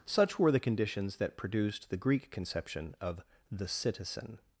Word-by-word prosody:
Such 205 -1 +4
were 165 -4 +8
the 135 - +6
conditions 105 -4 0
that - - -2
produced 105 -2 -1
the 95 - -2
Greek 135 +7 +2
conception 80 -4 -5
of 90 -1 -5 0.3
the - - -5
citizen. - - -3
105 Hz, 155 wpm, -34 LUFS, 95-130 Hz, 0.3 s, were